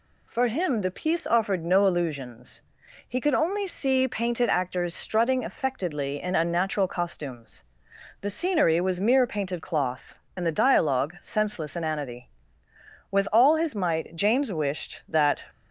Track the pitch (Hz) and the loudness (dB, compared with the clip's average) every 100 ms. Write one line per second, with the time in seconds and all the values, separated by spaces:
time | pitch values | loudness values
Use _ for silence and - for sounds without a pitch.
0 | _ _ _ - 240 240 359 226 185 - | _ _ _ -2 0 0 0 0 -2 -2
1 | 302 339 - 226 214 185 165 190 202 175 | -2 0 2 2 2 -2 2 4 4 2
2 | 170 143 123 113 123 - _ _ - - | 0 -4 -8 -10 -10 -12 _ _ -20 -20
3 | _ 247 294 240 330 403 392 - 269 262 | _ -2 0 2 0 0 0 0 2 2
4 | 262 - 233 233 233 160 180 180 175 - | 0 -2 -2 0 0 0 -2 -2 -2 -2
5 | - 220 233 262 214 - 262 - 180 147 | 0 0 2 0 -4 -4 -6 -2 -4 -2
6 | 139 143 175 180 170 170 190 - 185 - | -4 -4 -2 0 0 0 0 0 -2 -2
7 | 175 - 139 120 113 - _ _ _ - | -4 -4 -8 -8 -10 -10 _ _ _ -20
8 | - - 202 - 359 349 175 165 185 180 | -20 -6 -2 0 0 2 2 2 0 0
9 | 208 269 240 208 190 175 - 156 127 131 | 2 2 2 -2 -4 -6 -2 -2 -2 -4
10 | - - _ - 175 160 254 240 156 131 | -16 -20 _ -4 -2 2 2 4 2 0
11 | 151 - - 214 214 - 151 175 160 151 | -2 -4 -4 0 -2 -2 -6 -4 -4 -4
12 | 131 120 - _ _ _ _ _ - - | -6 -10 -14 _ _ _ _ _ -20 -20
13 | _ 196 196 220 269 311 330 214 180 165 | _ 0 4 6 6 4 0 0 0 0
14 | - 165 202 247 262 165 143 147 - - | -2 0 2 2 0 0 -2 -2 -8 -12
15 | - 160 147 - - _ _ | -2 2 2 0 -8 _ _